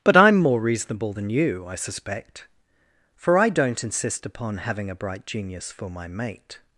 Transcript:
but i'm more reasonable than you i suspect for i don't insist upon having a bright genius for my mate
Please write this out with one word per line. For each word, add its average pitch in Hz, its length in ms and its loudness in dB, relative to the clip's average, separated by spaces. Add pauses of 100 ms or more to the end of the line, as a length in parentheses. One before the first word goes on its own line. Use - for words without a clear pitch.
but 196 140 6
i'm 208 180 10
more 143 240 4
reasonable 110 540 -4
than 104 180 -6
you 107 380 -2
i 92 80 -10
suspect - 720 -10 (680)
for 175 220 2
i 220 120 4
don't 139 340 0
insist - 420 -6
upon 107 340 -8
having 101 300 -6
a 92 60 -8
bright 95 320 -10
genius 95 440 -8
for 95 200 -10
my 87 160 -10
mate 101 540 -10 (160)